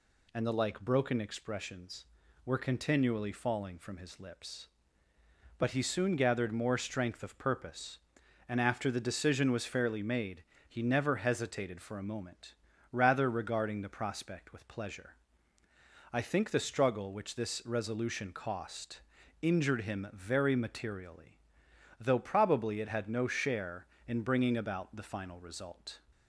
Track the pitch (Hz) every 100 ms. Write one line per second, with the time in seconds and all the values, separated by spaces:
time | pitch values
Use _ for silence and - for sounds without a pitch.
0 | _ _ _ 117 113 113 110 - 98 131
1 | 135 123 104 - - 101 - 95 90 -
2 | - - _ _ - 127 - 123 - 147
3 | 127 110 104 95 123 110 98 87 - 92
4 | 90 - 92 - - - - _ _ _
5 | _ _ _ _ - - 123 131 123 -
6 | 190 160 127 120 117 113 120 123 - -
7 | 120 - 98 - 135 127 85 - - -
8 | _ _ _ _ - 123 120 120 139 120
9 | 117 - 151 135 139 120 - 127 120 110
10 | 104 123 101 87 - _ _ 120 117 135
11 | 143 120 113 117 117 - 95 90 - 104
12 | 98 110 90 - - _ _ _ _ 120
13 | 127 135 131 117 107 113 107 104 98 -
14 | 107 - - 95 - - - - 104 92
15 | - - _ _ _ _ _ _ - -
16 | - 120 - 180 214 143 - - 135 107
17 | 98 101 - - 113 - 117 120 107 110
18 | 117 - 98 - - 98 82 - - -
19 | - - - _ 160 170 143 123 104 101
20 | 98 101 95 131 139 127 113 - 113 98
21 | 90 82 80 _ _ _ _ - - -
22 | 113 127 - 202 208 135 110 104 107 110
23 | 98 120 123 - 139 113 92 90 - _
24 | - 120 110 127 127 117 107 95 90 107
25 | - 101 92 87 87 - 92 - - -
26 | _ _